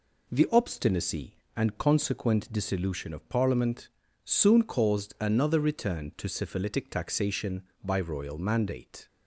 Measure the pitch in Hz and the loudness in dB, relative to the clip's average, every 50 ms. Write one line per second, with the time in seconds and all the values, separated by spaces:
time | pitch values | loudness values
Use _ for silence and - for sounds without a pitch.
0 | _ _ _ _ _ _ 120 127 156 - 226 240 240 - - - - 110 92 87 | _ _ _ _ _ _ 2 2 2 6 4 4 4 2 -10 0 2 2 2 2
1 | - - - 78 69 - _ _ _ _ _ 113 113 110 - - - 147 151 147 | 0 -2 -6 -6 -8 -10 _ _ _ _ _ 0 0 0 0 0 2 4 4 4
2 | - - 127 - - 120 110 107 - - 107 107 98 - 101 90 90 95 90 - | 2 -2 -4 -2 2 2 2 2 0 -2 -4 -4 -2 -2 -2 0 0 -2 -2 -4
3 | - 82 80 76 _ _ - 123 131 131 127 123 123 120 120 - - - _ _ | -6 -8 -10 -10 _ _ -2 0 2 2 2 2 0 0 -2 -4 -10 -20 _ _
4 | _ _ _ _ _ - - - - 202 226 233 226 - - 127 113 107 104 101 | _ _ _ _ _ -4 0 4 6 6 6 6 4 2 0 2 2 2 2 0
5 | 101 - - _ 107 104 107 117 139 156 160 156 147 151 147 - - 104 87 80 | -2 -8 -8 _ 0 2 2 2 2 2 2 2 0 0 -2 -2 -4 -4 -4 -2
6 | 76 76 - - - 98 - - 104 - - 92 92 - - 139 - _ - 90 | -6 -8 -10 -8 -8 -6 -4 -4 -6 -4 -2 -4 -4 -2 -2 -4 -6 _ -6 -6
7 | 82 - - - 104 101 98 - - 98 92 92 92 _ _ _ - 95 95 95 | -6 -4 -4 -2 -2 -2 -2 -4 -4 -4 -6 -6 -8 _ _ _ -4 -2 -2 -2
8 | 87 82 78 71 71 71 73 78 90 104 113 113 110 92 78 64 - _ - - | -2 -2 -4 -6 -6 -6 -6 -4 -2 0 0 0 0 -2 -4 -10 -12 _ -20 -20
9 | - _ _ _ _ | -20 _ _ _ _